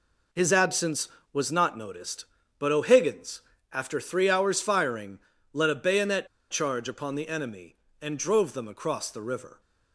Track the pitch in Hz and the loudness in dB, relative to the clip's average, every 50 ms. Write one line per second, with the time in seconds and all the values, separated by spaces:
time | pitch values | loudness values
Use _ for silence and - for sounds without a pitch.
0 | _ _ _ _ _ _ _ 170 185 160 190 190 185 175 - - 175 165 151 - | _ _ _ _ _ _ _ 0 2 4 6 6 6 4 2 -2 -2 -2 -2 -4
1 | - - - - _ _ - 143 135 131 156 175 175 156 - 113 110 101 92 87 | -6 -8 -12 -20 _ _ -2 -2 -2 0 2 2 2 2 0 -6 -12 -12 -12 -12
2 | 90 - - - - _ _ _ _ _ _ _ 139 143 151 151 139 180 247 254 | -12 -12 -12 -12 -14 _ _ _ _ _ _ _ -2 2 2 2 6 8 6 8
3 | 175 143 110 - - - - - _ _ _ _ _ _ - 131 127 - - 135 | 8 4 -4 -4 -14 -14 -16 -16 _ _ _ _ _ _ -8 -8 -6 -4 -6 -6
4 | - - - 185 190 190 190 190 196 196 180 - - 208 202 185 165 131 117 110 | -6 -2 0 2 4 4 4 4 2 2 0 0 0 0 2 2 2 0 -2 -6
5 | 104 98 98 - _ _ _ _ _ _ - 143 160 156 147 135 - 180 190 202 | -8 -12 -16 -18 _ _ _ _ _ _ -2 0 2 2 2 2 0 2 2 2
6 | 202 202 196 190 - - _ _ _ _ - - 160 143 127 120 117 127 120 - | 2 0 -2 -2 -4 -8 _ _ _ _ -4 -2 -2 0 -2 -2 -4 -6 -8 -6
7 | 147 139 139 143 156 156 160 160 143 120 104 92 87 80 _ _ _ _ _ _ | -6 -6 -4 -6 -6 -4 -4 -6 -6 -6 -8 -12 -16 -20 _ _ _ _ _ _
8 | 151 151 151 135 - 156 214 220 196 135 113 131 117 107 101 - - 160 139 107 | -8 -6 -6 -4 0 2 2 2 2 2 -4 -8 -8 -8 -12 -6 -4 -4 -4 -4
9 | - - - 113 107 117 127 113 - - - _ _ _ _ _ _ _ | -6 -10 -10 -8 -6 -6 -6 -6 -8 -14 -20 _ _ _ _ _ _ _